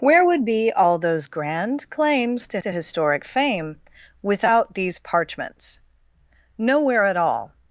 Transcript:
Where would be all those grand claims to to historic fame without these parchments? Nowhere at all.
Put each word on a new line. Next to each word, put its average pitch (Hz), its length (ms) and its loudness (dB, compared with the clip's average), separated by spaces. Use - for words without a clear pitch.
Where 320 240 6
would 349 200 2
be 226 260 2
all 175 260 2
those 165 300 -2
grand 165 640 -6
claims 247 560 0
to 214 120 -6
to 190 120 -6
historic 156 540 -2
fame 190 560 -4
without 220 520 2
these 185 240 -4
parchments? - 840 -6
Nowhere 254 460 2
at 190 120 0
all. 120 360 -2